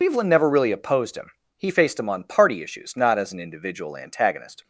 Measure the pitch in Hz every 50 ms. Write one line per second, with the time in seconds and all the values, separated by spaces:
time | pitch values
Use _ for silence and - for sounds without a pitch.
0 | 359 392 302 240 214 185 165 156 156 151 143 143 131 113 98 95 - - 143 131
1 | 117 104 - - - - _ _ _ _ _ _ - 196 180 185 165 131 - -
2 | 117 107 98 92 92 - - - 104 180 113 87 73 - - - - - - 123
3 | 123 120 110 104 98 92 95 90 87 85 80 78 82 95 87 90 87 76 73 67
4 | 65 - - - 117 101 82 67 60 60 - - _